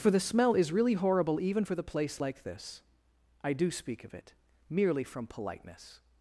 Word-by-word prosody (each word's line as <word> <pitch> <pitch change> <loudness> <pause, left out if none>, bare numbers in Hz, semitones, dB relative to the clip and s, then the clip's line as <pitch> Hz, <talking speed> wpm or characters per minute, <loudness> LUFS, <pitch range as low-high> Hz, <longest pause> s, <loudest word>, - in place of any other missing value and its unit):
For 215 - +6
the 195 -1 +5
smell 230 +5 +4
is 175 -4 +4
really 230 +5 +4
horrible 180 -5 +2
even 195 +4 +1
for 190 -3 -2
the 175 - -4
place 150 -2 -4
like 135 -1 -5
this. - - -11 0.6
I 145 - 0
do 175 +5 +1
speak 125 -8 -7
of - - -17
it, - - -17 0.3
merely 165 -6 +2
from 125 -1 -9
politeness." - - -12
180 Hz, 195 wpm, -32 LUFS, 150-200 Hz, 0.6 s, For